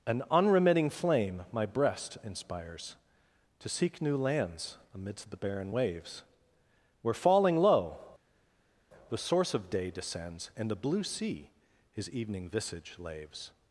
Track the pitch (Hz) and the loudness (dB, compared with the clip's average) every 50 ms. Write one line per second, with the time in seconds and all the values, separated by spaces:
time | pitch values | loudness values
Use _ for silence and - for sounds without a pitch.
0 | _ - 117 123 131 - - 170 190 208 196 185 180 175 170 170 156 147 - - | _ -2 -2 -2 0 4 4 4 6 6 6 8 8 8 6 6 4 2 0 -2
1 | - 175 160 123 104 95 90 90 87 - - 117 107 101 98 135 143 120 92 - | 2 2 4 4 2 0 -2 -6 -8 -6 -2 -2 -2 -2 0 2 2 2 0 -2
2 | - - - - - 107 90 - - - 90 87 85 82 85 80 - - - _ | -10 -12 -14 -12 -12 -10 -10 -10 -10 -8 -8 -8 -8 -10 -12 -12 -14 -16 -16 _
3 | _ _ _ _ _ _ _ _ _ _ _ _ - 110 - - 180 175 - - | _ _ _ _ _ _ _ _ _ _ _ _ -8 -8 0 0 0 0 0 -2
4 | 156 147 143 135 135 131 147 156 107 85 82 80 - - - - - _ - 95 | -2 0 0 2 2 2 2 2 0 -2 -4 -10 -12 -12 -12 -18 -20 _ -12 -10
5 | 95 101 101 - - - - - - 98 98 98 95 98 104 123 131 101 85 85 | -8 -8 -8 -10 -12 -12 -10 -6 -4 -4 -4 -4 -4 -2 -2 0 0 0 -2 -6
6 | - - - - - _ _ _ _ _ _ _ _ _ _ _ _ _ _ _ | -10 -14 -16 -16 -18 _ _ _ _ _ _ _ _ _ _ _ _ _ _ _
7 | - 117 110 - - 175 190 196 196 185 170 160 175 208 175 113 87 80 - - | -2 -2 -2 4 4 6 6 8 6 6 4 6 6 6 6 6 4 -2 -8 -14
8 | - - - _ _ _ _ _ _ _ _ _ _ _ _ _ _ _ - - | -16 -20 -20 _ _ _ _ _ _ _ _ _ _ _ _ _ _ _ -20 -20
9 | - - 117 107 - - 170 180 180 - - 120 98 - - 95 92 92 90 92 | -10 -8 -8 -6 -2 0 2 2 2 2 -2 -4 -4 -2 -4 -2 -2 -4 -6 -8
10 | - - - 90 82 87 85 85 - - _ - 110 110 107 92 107 139 165 208 | -10 -8 -8 -8 -8 -10 -10 -12 -14 -14 _ -4 -2 -2 -2 -2 0 -2 0 0
11 | 180 - - - 220 220 123 73 71 - _ _ _ _ _ _ _ _ _ 110 | -2 -4 -6 -6 -6 -6 -6 -8 -10 -18 _ _ _ _ _ _ _ _ _ -10
12 | 98 - - 120 113 107 104 95 90 85 98 110 - - - 85 - - - - | -10 -6 -6 -6 -4 -4 -6 -8 -8 -4 -4 -4 -4 -4 -10 -12 -14 -16 -16 -12
13 | 87 82 80 78 78 76 - - - - _ _ _ _ | -12 -10 -10 -12 -14 -14 -14 -16 -16 -16 _ _ _ _